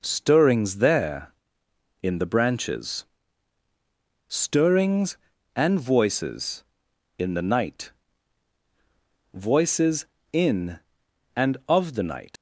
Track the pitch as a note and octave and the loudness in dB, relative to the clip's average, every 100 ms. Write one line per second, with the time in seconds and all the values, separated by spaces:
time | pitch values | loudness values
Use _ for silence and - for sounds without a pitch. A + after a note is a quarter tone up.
0 | - - - D#3 D3 A#2 G#2 G2 B2+ D#3+ | -6 -4 4 6 6 4 0 2 2 2
1 | D#2+ C#2+ - _ _ _ _ _ _ _ | -2 -8 -12 _ _ _ _ _ _ _
2 | F#2 F2 E2+ A2+ A#2+ B2 - A#1 A#1 - | -4 -2 0 0 0 -2 -6 -8 -8 -12
3 | - _ _ _ _ _ _ _ _ _ | -14 _ _ _ _ _ _ _ _ _
4 | _ _ _ - - D3 E3 F#3 F#3+ G3 | _ _ _ -8 0 2 4 4 2 0
5 | F#3+ - _ _ _ A#2+ D#3 F#3+ B2+ B2+ | -2 -6 _ _ _ -2 0 0 2 2
6 | G#2+ - D2 A1+ - - _ _ _ _ | 2 0 -8 -8 -12 -12 _ _ _ _
7 | _ - F#2 F2 F2+ B2 E2+ - - _ | _ -6 -4 -2 0 -2 -2 -10 -20 _
8 | _ _ _ _ _ _ _ _ _ _ | _ _ _ _ _ _ _ _ _ _
9 | _ _ _ F#2+ G2+ C#3+ E3 - D#3+ D#3 | _ _ _ -8 0 2 2 0 0 0
10 | - _ _ D#3+ F3 G2 F2 F2 _ _ | -8 _ _ -2 0 0 -4 -10 _ _
11 | _ _ _ A#2+ C3+ C3 - F3 F3 A#2 | _ _ _ -2 -2 -2 0 0 0 -6
12 | F2 C2 G1+ - | -6 -8 -12 -20